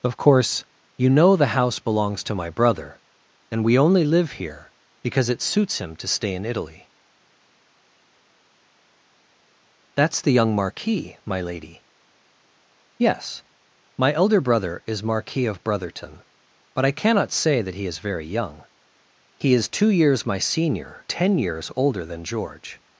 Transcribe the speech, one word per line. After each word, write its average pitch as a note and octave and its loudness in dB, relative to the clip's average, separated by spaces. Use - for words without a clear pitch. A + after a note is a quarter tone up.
Of B2 -2
course - 4
you B2+ 2
know E3 6
the C#3 0
house B2 0
belongs G#2+ -2
to G#2+ -4
my F2 -6
brother, E2 0
and A2 -2
we A#2 4
only E3+ 4
live D#3+ 0
here - -12
because B2 0
it A#2+ -2
suits - -2
him D#2+ -8
to - -10
stay - -4
in F#2 -6
Italy." F#2 -8
"That's D3+ 0
the D3 0
young A2+ 4
Marquis, G2+ -4
my F#2+ -4
lady?" F2 -10
"Yes; - -2
my C3+ 4
elder F#3+ 4
brother G2 0
is G#2 -6
Marquis A2+ -2
of G2+ -4
Brotherton, F2 -6
but C3+ 0
I C#3 2
cannot G#3 0
say C#3 0
that F#2 -6
he G2 -6
is E2+ -6
very F2 -6
young. E2+ -6
He C3 4
is A#2 2
two G#3+ 2
years D3+ 2
my G2+ -2
senior, A#2+ -4
ten F#3+ 0
years E2 -4
older B2 0
than E2 -10
George." - -8